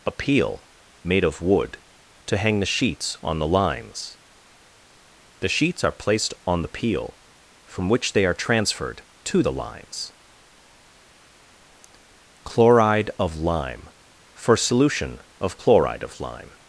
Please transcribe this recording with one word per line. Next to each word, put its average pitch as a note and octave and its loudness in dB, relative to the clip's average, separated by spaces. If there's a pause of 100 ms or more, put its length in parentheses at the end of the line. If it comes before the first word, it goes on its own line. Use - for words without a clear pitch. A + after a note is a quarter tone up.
A - -4
peel, F2 -2 (400)
made F2+ 2
of D#2+ 0
wood, E2+ 0 (480)
to G#2+ -2
hang G#2+ 2
the G2 0
sheets - -4
on D#2+ -2
the D#2 0
lines. D#2+ -2 (1200)
The F#2+ -2
sheets - 0
are D2+ 2
placed - -2 (140)
on F2 0
the D2+ -6
peel, F2+ -4 (480)
from F#2 -4
which B2 0
they G2+ 4
are F2 2
transferred G2 -2 (240)
to F3+ 2
the A2+ 0
lines. - -10 (2250)
Chloride A2 4
of E2+ -2
lime D#2 -4 (440)
for - 2
solution B2 0 (220)
of F#2+ -4
chloride C#2 4
of - -12
lime. A#1+ -12 (140)